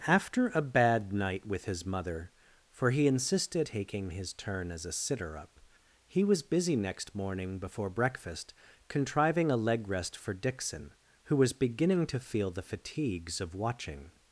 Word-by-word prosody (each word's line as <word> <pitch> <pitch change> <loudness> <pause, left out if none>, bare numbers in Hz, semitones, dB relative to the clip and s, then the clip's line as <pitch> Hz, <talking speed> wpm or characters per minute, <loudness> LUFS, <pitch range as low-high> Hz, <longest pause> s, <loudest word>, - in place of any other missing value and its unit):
After 195 +8 +5
a 160 - +4
bad 115 -6 +4
night 95 -1 -1
with 95 -4 -4
his 90 -4 -4
mother 90 -3 -5 0.4
(for 125 - +2
he 145 +4 +4
insisted 155 +5 +3
taking 100 -7 -4
his 90 +1 -7
turn 95 -4 -6
as 85 -1 -8
a - - -8
sitter 80 0 -2
up) 70 - -17 0.5
he 185 - +3
was 205 -5 +5
busy 170 +1 +2
next 100 -2 -3
morning 95 -1 -5
before 100 +2 -5
breakfast, 95 -5 -3 0.3
contriving 150 +3 +3
a - - +4
leg 115 -2 +1
rest 90 -3 -3
for 105 - -6
Dixon, 130 +8 -4 0.3
who 150 - +2
was 130 -2 +6
beginning 160 +7 +3
to 130 - -2
feel 110 -5 -2
the 90 - -8
fatigues 90 - -4
of 95 -3 -6
watching. 100 - -5
110 Hz, 165 wpm, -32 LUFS, 95-140 Hz, 0.5 s, was